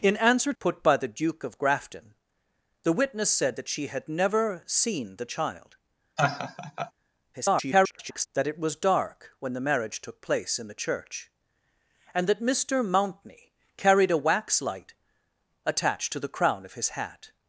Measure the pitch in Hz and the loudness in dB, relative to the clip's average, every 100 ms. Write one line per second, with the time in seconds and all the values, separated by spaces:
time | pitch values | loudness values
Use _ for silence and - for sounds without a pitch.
0 | 202 214 226 247 285 - - 170 165 139 | 2 4 4 4 0 0 -2 2 4 4
1 | 127 110 160 160 131 - 139 139 - 87 | 0 -2 -4 -2 -10 -2 0 0 -4 -18
2 | - _ _ _ _ _ _ _ 165 170 | -18 _ _ _ _ _ _ _ 0 2
3 | 269 214 208 - 139 120 - - 139 135 | 0 0 -2 0 -2 -2 -8 -8 -6 -8
4 | - 156 190 220 220 175 - - 240 175 | -6 0 2 2 0 -4 -4 -2 0 -2
5 | 107 95 120 - 147 87 - _ _ _ | -6 -10 -8 -4 -4 -6 -20 _ _ _
6 | _ - 143 - - - - - 147 _ | _ 0 0 0 -10 -10 -14 -10 -10 _
7 | _ _ _ - - 180 139 190 190 - | _ _ _ -4 0 0 4 4 4 0
8 | - - - - 139 156 160 147 190 175 | -14 -8 -4 -2 -2 -2 -4 0 2 2
9 | 90 - - _ 135 127 135 139 110 - | 0 -8 -20 _ -6 -4 0 0 -2 -8
10 | - - - 139 90 - 110 104 - 113 | -12 -16 -2 -2 -2 -6 -8 -8 -4 -4
11 | - - - _ _ _ _ _ _ _ | -6 -16 -16 _ _ _ _ _ _ _
12 | _ 180 180 208 233 269 - 262 214 185 | _ -2 0 0 0 -2 0 -2 2 2
13 | 202 - 214 - _ _ _ - 196 196 | 0 -6 -20 -20 _ _ _ 2 6 6
14 | 185 165 143 196 - - 127 95 - _ | 6 4 2 0 0 -2 -2 -6 -12 _
15 | _ _ _ _ _ _ - 156 160 104 | _ _ _ _ _ _ -4 0 -2 -2
16 | - 143 131 - 170 101 95 - - - | -6 -6 -6 0 0 0 -8 -6 -6 -4
17 | 101 - - _ | -8 -10 -20 _